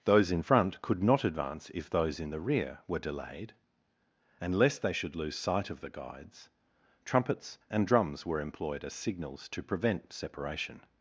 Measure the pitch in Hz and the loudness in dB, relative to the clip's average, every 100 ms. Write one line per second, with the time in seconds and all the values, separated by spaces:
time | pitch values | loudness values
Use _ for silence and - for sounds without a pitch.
0 | - 104 90 87 - 127 95 - - 92 | 8 6 6 0 6 6 6 -2 -2 2
1 | 101 135 95 78 69 80 - 85 78 87 | 4 4 2 -2 -6 -6 -8 -10 -2 0
2 | 80 76 76 78 98 139 69 69 - 82 | 0 -2 -6 -4 -2 -2 -2 -8 -6 -6
3 | 78 71 65 69 107 _ _ _ _ _ | -4 -8 -8 -12 -14 _ _ _ _ _
4 | _ _ _ _ 90 92 135 - 98 - | _ _ _ _ 0 6 4 4 -2 -2
5 | 85 82 78 - - 92 95 78 - - | -4 -4 -4 -2 0 0 -2 -10 -10 -10
6 | 65 69 90 - - _ _ _ _ _ | -12 -12 -16 -20 -20 _ _ _ _ _
7 | - 127 123 - - - _ 107 95 120 | 0 0 2 -4 -6 -20 _ 0 6 4
8 | 85 71 85 78 76 - 78 71 71 - | 4 -4 -4 -2 -4 -4 -4 -4 -8 -6
9 | - 90 73 71 - - - 92 117 98 | -6 -4 -8 -10 -10 -10 -4 0 0 0
10 | - - 82 - 71 76 - - - _ | -6 -10 -10 -6 -6 -4 -8 -10 -20 _